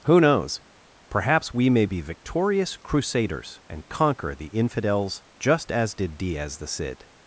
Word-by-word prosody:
Who 170 +4 +9
knows; 145 -4 +4 0.5
perhaps 155 +1 +2
we 125 +2 +4
may 115 -4 +6
be 95 -3 -3
victorious 180 - -1
crusaders 125 -7 -2
and 80 -1 -12
conquer 145 - 0
the 75 - -12
Infidels 105 -4 -1 0.2
just 155 +4 +2
as 115 -3 0
did 90 -7 -5
Diaz 75 -6 -5
the - - -11
Cid. 65 - -6
115 Hz, 150 wpm, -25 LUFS, 90-150 Hz, 0.5 s, Who